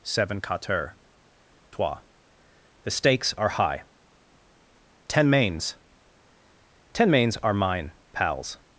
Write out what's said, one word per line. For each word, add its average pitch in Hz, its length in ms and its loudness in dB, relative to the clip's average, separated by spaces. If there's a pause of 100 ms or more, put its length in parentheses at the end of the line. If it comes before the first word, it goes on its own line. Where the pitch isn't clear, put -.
Seven 101 380 -2
quatre, 87 540 -4 (760)
trois, 80 280 -4 (840)
The 127 80 -6
stakes - 460 0
are 104 120 2
high! 76 340 -2 (1200)
Ten 151 220 2
mains! 107 460 0 (1200)
ten 226 160 4
mains 120 340 4
are 110 100 2
mine, 92 380 0 (220)
pals! 73 460 -4 (200)